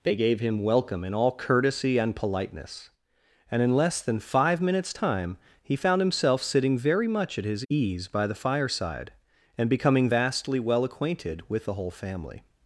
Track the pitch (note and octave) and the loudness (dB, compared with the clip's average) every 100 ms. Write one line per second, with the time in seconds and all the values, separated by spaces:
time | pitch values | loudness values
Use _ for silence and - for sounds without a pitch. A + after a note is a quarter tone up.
0 | - G#2 A2+ A2 A#2 G#2+ G#2 A#2+ B2+ F#2 | 0 2 2 2 0 0 4 2 2 -4
1 | F#2 G#2 B2 - - B2 C3+ - C3 B2 | -2 2 2 0 2 2 2 0 0 2
2 | A2+ - G#2 F#2+ F#2+ - E2+ - - _ | 0 -2 -2 -2 -4 -8 -12 -16 -20 _
3 | _ _ _ _ _ A#2 B2 B2+ E3+ - | _ _ _ _ _ 0 2 4 2 0
4 | - A2 - C3 D3+ E3+ F3+ F#3 F3+ - | -2 -4 0 2 2 2 0 0 -2 -4
5 | G3 G2 F2 F2+ _ _ - C#3 F#3+ F#3 | -2 0 -2 -8 _ _ -6 0 2 2
6 | F#3+ - D3 C3 - C#3+ C3 B2+ C#3 F#3 | 2 2 2 2 2 0 2 2 2 0
7 | A#3 G#3+ F#3 - G#2 G#2 B2+ D3 G#2+ F2+ | 0 -2 -4 -4 -4 -4 -2 0 0 -2
8 | F#2 G#2 G#2 G#2+ C3 C#3+ C3+ - F2 B1+ | -4 -2 -2 -2 -2 0 -2 -2 -4 -6
9 | - _ _ _ _ - A#2 C3 D3 C3 | -12 _ _ _ _ -2 0 2 4 4
10 | B2 A#2+ B2+ B2+ - C3 A2+ A#2+ B2+ - | 4 2 0 -4 -4 -2 2 0 0 -4
11 | D3 F3 - D#2+ - A2 - G2+ F2+ - | -6 -4 -6 -8 -4 -4 -4 -6 -6 -8
12 | G2 F#2 D2+ - _ _ | -8 -8 -10 -14 _ _